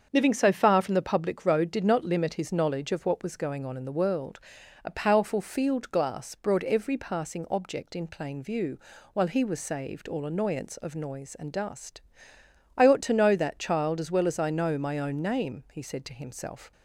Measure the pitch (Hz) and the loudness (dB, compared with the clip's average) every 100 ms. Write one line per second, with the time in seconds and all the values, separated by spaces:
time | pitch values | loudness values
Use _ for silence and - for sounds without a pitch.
0 | _ 277 269 226 208 190 214 190 190 185 | _ 2 4 4 4 6 6 6 4 0
1 | - 185 170 175 185 156 170 220 190 240 | 2 -2 -2 -2 2 2 2 0 2 2
2 | 196 175 160 - 156 175 156 139 147 - | 2 -2 -2 -4 -4 0 0 -2 -4 -4
3 | 185 170 180 - 151 143 135 131 131 143 | -2 -2 -4 -6 -6 -4 -6 -8 -6 0
4 | 190 175 135 - - - - - - - | 0 0 -6 -14 -20 -20 -20 -14 -12 -2
5 | 214 214 208 214 - - 269 262 - 180 | 4 4 4 -4 -2 -2 0 0 0 0
6 | 139 113 - - 208 190 - 220 220 269 | 0 -4 -12 -6 0 0 2 0 0 -6
7 | - 175 156 175 165 196 185 147 - 180 | -4 -6 -4 -8 -4 -4 -4 -10 -8 -8
8 | 165 - 147 143 135 226 160 131 - - | -8 -8 -8 -8 -6 -4 -4 -6 -14 -20
9 | - 208 180 247 240 160 - 147 135 - | -6 0 2 2 0 -2 -4 -6 -6 -10
10 | - 160 147 175 214 139 - - 165 156 | -8 -6 -4 -2 -2 -2 -6 -10 -10 -8
11 | 147 135 139 - 151 190 208 - - - | -8 -10 -12 -12 -8 -6 -6 -10 -16 -20
12 | - _ - - - _ _ - 254 262 | -20 _ -20 -20 -20 _ _ 6 8 8
13 | - 226 208 196 151 - - 165 151 165 | 4 6 6 6 0 -4 -2 0 2 -2
14 | 160 180 180 160 156 156 170 147 143 147 | 0 2 2 2 -2 0 0 0 -2 -2
15 | 143 143 175 262 165 123 - - 135 135 | -2 -2 -2 -2 -4 -8 -12 -14 -10 -10
16 | 131 123 135 - - 120 - _ | -10 -14 -14 -10 -10 -12 -20 _